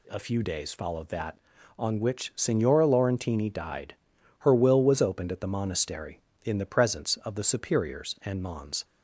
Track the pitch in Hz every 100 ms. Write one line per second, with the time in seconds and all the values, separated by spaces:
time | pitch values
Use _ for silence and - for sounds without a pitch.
0 | - 98 - 120 98 78 76 - 87 82
1 | 80 85 80 - _ _ - - 113 107
2 | 117 127 - - - 110 120 151 160 127
3 | 127 123 - 113 107 92 78 71 71 -
4 | _ _ _ _ 143 123 127 135 131 139
5 | 110 92 90 92 98 98 98 90 - 80
6 | 76 - _ _ - 104 98 - 120 76
7 | - - 117 107 - 120 - 151 80 65
8 | - - - 98 92 78 71 - - _